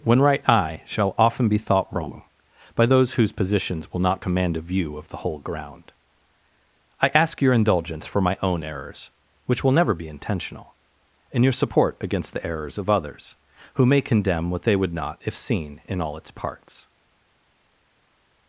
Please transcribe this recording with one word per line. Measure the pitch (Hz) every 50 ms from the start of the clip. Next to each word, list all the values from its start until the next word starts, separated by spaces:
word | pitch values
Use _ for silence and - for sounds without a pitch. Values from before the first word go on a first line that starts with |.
| -
When | 110 120 127
right, | 139 143 139 135 - -
I | 117 110 82 78 80 - -
shall | - - - 101 98 -
often | - 113 117 - - 123
be | 107 104 104
thought | - - 101 95 92 - 110
wrong | 90 78 73 76 80 - _ _ _ _ _ _ _ - - _
by | - 117
those | 120 131 131 131 120 -
whose | - 113 101
positions | - - 101 92 104 98 - - 90 80 78 - -
will | 90
not | 90 92 95 -
command | - 92 90 92 90 87 80
a | 80
view | 82 87 92 98 87 76 73
of | 73 73 _
the | -
whole | - - 90 80 76
ground. | - 92 82 78 76 71 69 - - - _ _ _ _ _ _ _ _ _ _ _ _ _ _ _ _ _ _ _ _ _ _
I | - 139 -
ask | 151 170 156 - -
your | 139 131 127
indulgence | 117 107 104 95 87 80 80 80 78 -
for | - - 101
my | 92 90 95 -
own | - 95 90 85 78
errors, | 78 76 69 69 73 - - - - _ _ _ _ _ _ _
which | - 127 -
will | - 135 131
never | 160 175 127 92
be | 80 85
intentional, | 78 76 71 - - 104 90 - - - 120 113 - _ _ _ _ _ _ _ _ _ _ _ _ -
and | 117 123
your | 131 127
support | - 139 113 - 156 120 80 - _
against | - 90 101 92 85 - -
the | - -
errors | 85 82 80 76 71 -
of | 104 95 101
others, | 107 95 76 73 - - - - - _ _ _ _ _ - - _
who | - 127
may | 123 143 143
condemn | 131 - 123 107 95 98 87 82 85 87
what | 90 87 -
they | 117 104
would | 95 95 87 85
not | 82 71 73 78 _ -
if | 107 -
seen | - - - 127 90 78 73 71 71 _
in | - 101 90
all | 82 76 76
its | 80 _ -
parts. | _ - - - - - _ - - - - _ _ _ _ _ _ _ _ _ _ _ _ _ _ _ _ _ _ _ _ _ _ _ _ _ _ _ _ _ _ _ _